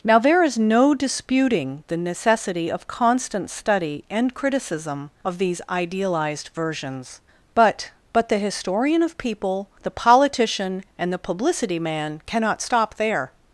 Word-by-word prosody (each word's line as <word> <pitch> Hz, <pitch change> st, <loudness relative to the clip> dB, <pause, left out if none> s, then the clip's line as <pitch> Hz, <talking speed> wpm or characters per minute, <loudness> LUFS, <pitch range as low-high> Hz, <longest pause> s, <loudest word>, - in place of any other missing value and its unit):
Now 225 Hz, +1 st, +7 dB
there 290 Hz, +10 st, +6 dB
is 295 Hz, -9 st, +2 dB
no 230 Hz, +6 st, +5 dB
disputing 255 Hz, -, 0 dB
the 165 Hz, -, -4 dB
necessity 175 Hz, -1 st, 0 dB
of 175 Hz, +2 st, -6 dB
constant 235 Hz, -5 st, 0 dB
study 165 Hz, -9 st, -1 dB
and 240 Hz, +5 st, 0 dB
criticism 160 Hz, -, -4 dB
of 190 Hz, -2 st, -4 dB
these 180 Hz, -2 st, -2 dB
idealized 175 Hz, -4 st, -2 dB
versions, 145 Hz, -6 st, -7 dB, 0.3 s
but 225 Hz, -3 st, +4 dB, 0.2 s
but 230 Hz, 0 st, +2 dB
the 220 Hz, -2 st, +1 dB
historian 210 Hz, -, 0 dB
of 335 Hz, 0 st, -4 dB
people, 200 Hz, -4 st, -4 dB
the 185 Hz, -, -4 dB
politician, 225 Hz, -7 st, +3 dB
and 175 Hz, +3 st, -2 dB
the 180 Hz, -, -4 dB
publicity 235 Hz, -, -2 dB
man 155 Hz, -1 st, -5 dB
cannot 220 Hz, -2 st, -1 dB
stop 225 Hz, -4 st, +1 dB
there. 215 Hz, -1 st, -2 dB
200 Hz, 135 wpm, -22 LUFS, 170-235 Hz, 0.3 s, Now